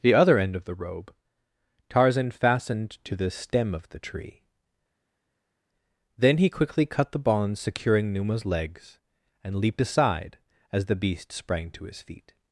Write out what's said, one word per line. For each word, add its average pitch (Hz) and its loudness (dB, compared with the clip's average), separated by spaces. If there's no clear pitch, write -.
The 123 6
other 160 6
end 95 -2
of 92 -8
the 95 -8
robe 87 -12
Tarzan 127 4
fastened 120 0
to - -6
the 92 -2
stem 113 -2
of 82 -12
the 80 -16
tree, - -14
then 131 4
he 185 4
quickly - 0
cut - -2
the 147 -6
bonds 104 0
securing 107 0
Numa's 107 -2
legs 82 -6
and 98 -8
leaped 110 0
aside 101 0
as 98 0
the 107 2
beast 95 -4
sprang 82 -6
to - -16
his - -16
feet. - -20